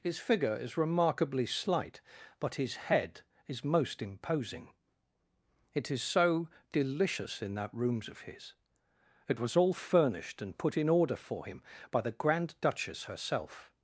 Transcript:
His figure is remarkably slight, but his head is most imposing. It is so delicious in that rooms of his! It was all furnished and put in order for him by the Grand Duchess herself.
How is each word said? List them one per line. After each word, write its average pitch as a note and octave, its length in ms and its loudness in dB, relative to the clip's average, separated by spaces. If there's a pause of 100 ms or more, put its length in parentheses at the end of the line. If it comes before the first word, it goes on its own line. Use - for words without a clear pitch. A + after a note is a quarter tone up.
His F3 180 -4
figure D3 360 2
is B2 220 -6
remarkably D#3 680 2
slight, - 560 -2 (380)
but - 160 -2
his B2+ 200 -2
head - 460 2 (260)
is C3 160 -8
most D3+ 380 2
imposing. G#2+ 680 -6 (1040)
It C#3 180 -2
is C3 100 -2
so E3+ 480 2 (220)
delicious D3 720 0
in G2+ 140 -4
that G#2 180 -4
rooms A#2 360 0
of - 120 -16
his! - 320 -14 (760)
It A#2+ 120 -2
was B2 160 -2
all F3+ 180 6
furnished B2+ 680 2
and G2 160 -8
put - 180 -2
in D#3 140 2
order D#3+ 260 4
for - 300 -8
him C#2 160 -12 (300)
by A#2 100 2
the A2+ 100 -2
Grand D#3+ 480 0
Duchess - 440 -2
herself. - 680 -6 (120)